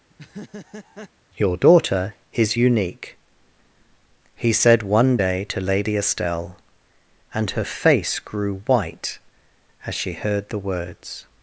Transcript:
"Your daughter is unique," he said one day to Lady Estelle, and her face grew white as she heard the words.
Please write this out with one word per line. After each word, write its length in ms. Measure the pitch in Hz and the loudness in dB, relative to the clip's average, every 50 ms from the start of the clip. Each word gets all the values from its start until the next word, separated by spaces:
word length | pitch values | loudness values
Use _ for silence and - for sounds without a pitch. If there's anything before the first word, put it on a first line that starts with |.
| _ _ _ _ 147 - _ 202 - - - 214 - _ - 214 - _ _ 196 214 - _ _ _ _ _ | _ _ _ _ -20 -18 _ -18 -16 -16 -16 -18 -18 _ -18 -18 -18 _ _ -20 -20 -20 _ _ _ _ _
"Your 200 | - 104 95 90 | 0 0 0 2
daughter 580 | 87 - 147 180 170 - - - 92 92 104 - _ _ _ | 4 6 8 8 8 6 2 -2 -2 -2 -4 -8 _ _ _
is 260 | - - 113 107 - | 0 0 0 0 2
unique," 600 | 113 120 127 120 110 95 87 - - - - - _ _ _ _ _ _ _ _ _ _ _ _ _ _ _ _ _ _ _ _ _ _ _ _ | 2 4 4 4 2 0 -2 -6 -12 -18 -20 -20 _ _ _ _ _ _ _ _ _ _ _ _ _ _ _ _ _ _ _ _ _ _ _ _
he 160 | - - 117 | -2 0 0
said 320 | 110 - - 120 117 110 | 0 4 6 6 4 4
one 340 | 110 95 104 110 123 131 127 | 4 2 2 4 4 4 2
day 300 | 113 95 92 92 92 101 - | 2 0 0 -2 -4 -6 -6
to 100 | - 98 | -6 -4
Lady 360 | 95 95 95 98 101 107 104 | -2 0 0 0 0 0 -2
Estelle, 640 | 101 101 - - - 92 87 85 85 87 90 90 - _ _ _ _ _ _ _ _ _ _ _ _ _ _ - | -2 -2 -2 -4 -2 -2 -2 -2 -4 -6 -8 -14 -18 _ _ _ _ _ _ _ _ _ _ _ _ _ _ -4
and 160 | 110 110 101 | -4 -4 -2
her 140 | - 113 101 | -2 -4 -6
face 540 | - - - - 165 147 107 - - - - | -6 -8 0 2 2 2 2 0 -4 -8 -8
grew 440 | _ - - 104 101 101 98 95 104 | _ -8 -6 -4 -2 -2 -4 -4 0
white 520 | - 131 113 87 82 82 - - - - - _ - _ _ _ _ _ _ _ _ _ _ - | 2 2 2 2 -4 -8 -10 -12 -12 -12 -12 _ -20 _ _ _ _ _ _ _ _ _ _ -12
as 100 | 113 101 | -10 -8
she 180 | - - 95 | -6 -6 -6
heard 360 | 85 - - 107 104 101 101 - | -8 -4 -4 -2 -2 -2 -4 -4
the 100 | - 104 | -8 -6
words. 680 | 95 98 92 90 87 87 85 _ - - - - - _ _ _ | -4 -4 -4 -4 -4 -8 -10 _ -16 -16 -16 -16 -18 _ _ _